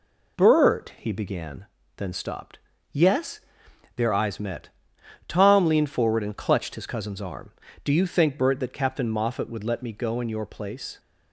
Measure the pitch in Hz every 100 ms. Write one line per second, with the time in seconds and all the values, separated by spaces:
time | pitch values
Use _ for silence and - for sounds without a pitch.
0 | _ _ _ - 208 311 208 87 - -
1 | 113 101 101 92 80 71 98 _ _ -
2 | 196 - - - - - _ _ _ 139
3 | 175 247 - - _ _ - _ _ -
4 | 117 101 107 - 101 80 - _ _ _
5 | - - - 170 196 202 170 156 147 -
6 | 113 110 104 104 - 135 - - - 117
7 | 104 98 95 67 - _ - - - 151
8 | 185 - 156 135 131 135 123 - 131 -
9 | 117 110 113 - 113 113 104 117 120 104
10 | 117 120 120 110 107 - 104 123 - -
11 | _ _ _